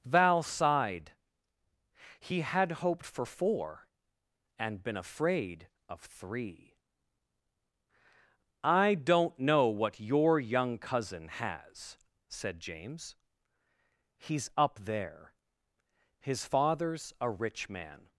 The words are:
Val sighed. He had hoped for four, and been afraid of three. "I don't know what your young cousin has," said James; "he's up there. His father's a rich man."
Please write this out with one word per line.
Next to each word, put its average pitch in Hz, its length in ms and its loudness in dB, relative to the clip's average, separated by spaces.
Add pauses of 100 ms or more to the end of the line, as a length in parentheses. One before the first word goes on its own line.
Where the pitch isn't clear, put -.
Val 175 380 6
sighed. 127 720 0 (1040)
He 180 220 -2
had 180 300 0
hoped 175 340 -2
for - 200 -6
four, 117 640 -4 (680)
and 107 260 -4
been 110 140 -4
afraid 95 720 -4 (180)
of 87 140 -12
three. 101 760 -10 (1900)
"I 190 320 6
don't 170 440 2
know 139 300 4
what 107 320 0
your 147 400 4
young 123 380 0
cousin 92 500 -4
has," - 720 -8 (300)
said 87 320 -8
James; 90 560 -12 (1000)
"he's 151 380 -6
up 147 240 2
there. 95 540 -8 (840)
His 135 260 -6
father's 156 720 0
a 123 100 -2
rich 107 400 -6
man." 80 380 -12 (100)